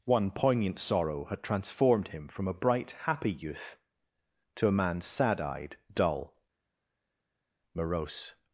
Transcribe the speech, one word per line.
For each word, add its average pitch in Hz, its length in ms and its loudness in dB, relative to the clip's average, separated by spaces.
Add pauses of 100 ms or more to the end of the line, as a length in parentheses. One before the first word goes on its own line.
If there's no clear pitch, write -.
One 110 260 4
poignant 117 480 2
sorrow 78 460 0
had - 180 -8
transformed 110 640 2
him 76 200 -12
from 95 200 -4
a 92 80 -2
bright, 123 360 0 (120)
happy 147 300 -2
youth, 76 440 -10 (760)
to 110 120 2
a 101 40 6
man 90 300 0
sad 107 380 2
eyed, 71 360 -6 (180)
dull, 78 480 0 (1300)
morose. 82 600 -4 (200)